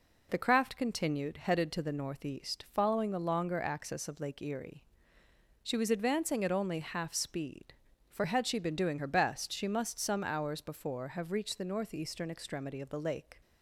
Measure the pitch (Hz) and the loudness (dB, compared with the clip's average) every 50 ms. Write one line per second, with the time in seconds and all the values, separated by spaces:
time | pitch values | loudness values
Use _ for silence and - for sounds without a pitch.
0 | _ _ _ _ _ - - 180 - - 247 262 262 - - - 262 233 - - | _ _ _ _ _ -4 -4 0 4 6 6 6 6 2 -2 -2 -2 -2 0 2
1 | 180 156 147 143 139 147 165 - - - 175 175 170 156 - 180 147 151 147 143 | 2 2 2 0 -2 -4 -6 -4 2 2 4 4 4 2 0 -2 -2 0 -2 -2
2 | 139 135 143 - - 147 135 - - - - - - - - - 202 214 220 226 | -2 -4 -6 -4 -4 -6 -6 -4 -4 -6 -6 -6 -6 -2 2 4 4 4 4 4
3 | 220 208 190 175 170 170 165 170 175 175 180 165 - - 147 151 - - - 147 | 2 2 0 0 2 2 2 2 2 2 0 0 0 0 -2 -2 -4 -6 -6 -6
4 | - - 147 - 151 143 139 - - 147 143 131 - - - 147 - _ _ _ | -6 -8 -6 -4 -6 -6 -4 -4 -4 -4 -4 -4 -6 -10 -14 -16 -20 _ _ _
5 | _ _ _ - - _ _ _ _ _ _ _ _ - - 226 226 208 226 196 | _ _ _ -20 -20 _ _ _ _ _ _ _ _ -2 2 2 4 4 4 4
6 | 208 247 277 320 320 - 294 226 196 175 180 196 202 185 170 160 151 - - 175 | 4 2 4 2 2 2 0 2 2 4 4 2 2 2 0 -2 -4 -4 -4 -4
7 | 165 160 - - - - - 175 156 131 - - - - - - _ - - _ | -4 -2 -2 -4 -4 -2 -2 -4 -4 -4 -8 -12 -18 -20 -20 -20 _ -20 -20 _
8 | _ _ - - 202 160 208 254 247 - - 226 170 165 156 156 190 170 147 151 | _ _ -2 -2 0 2 4 2 2 2 -2 0 0 0 2 2 2 2 2 0
9 | 147 139 160 185 160 117 123 - - - - - 208 196 202 226 233 - - - | -2 2 4 6 6 6 2 -4 -6 -6 -4 -4 -2 0 0 0 -2 -2 -4 -4
10 | - - 208 202 196 - 151 151 151 147 151 156 - - 151 - - 156 131 123 | 0 0 0 0 0 0 0 0 0 -2 -4 -4 -6 -10 -12 -6 -4 -4 -4 -4
11 | 127 139 139 175 170 160 190 214 208 - - - 190 180 190 220 220 - - 151 | -6 -6 -4 -6 -4 -2 -2 -2 -2 -2 -6 -4 -4 -2 -2 -2 -2 -4 -4 -6
12 | 160 - - - 170 165 165 - - - 160 143 135 139 139 135 139 135 - 151 | -4 -6 -4 -6 -6 -6 -6 -8 -8 -6 -6 -4 -4 -6 -6 -6 -6 -6 -6 -2
13 | 151 165 139 135 - _ - - _ _ _ _ | -2 -2 -2 -2 -6 _ -20 -20 _ _ _ _